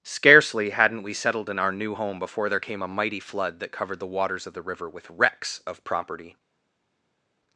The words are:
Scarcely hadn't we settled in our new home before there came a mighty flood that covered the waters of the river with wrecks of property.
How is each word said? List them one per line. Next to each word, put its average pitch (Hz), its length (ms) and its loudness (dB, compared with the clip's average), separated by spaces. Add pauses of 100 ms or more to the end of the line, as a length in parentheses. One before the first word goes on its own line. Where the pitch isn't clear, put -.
Scarcely 143 680 6
hadn't 110 320 2
we 101 100 -8
settled 110 360 -2
in 98 100 -2
our 95 120 2
new 104 240 -4
home 101 260 -4
before 104 280 -2
there 98 120 0
came 101 220 -6
a 92 60 -4
mighty 104 320 -2
flood 90 400 -4
that 98 120 -10
covered 95 280 -6
the 98 60 -6
waters 95 420 -2
of 85 60 -12
the 92 80 -10
river 87 280 -8
with 85 200 -16
wrecks - 580 -2
of 90 160 -10
property. 85 520 -6 (1200)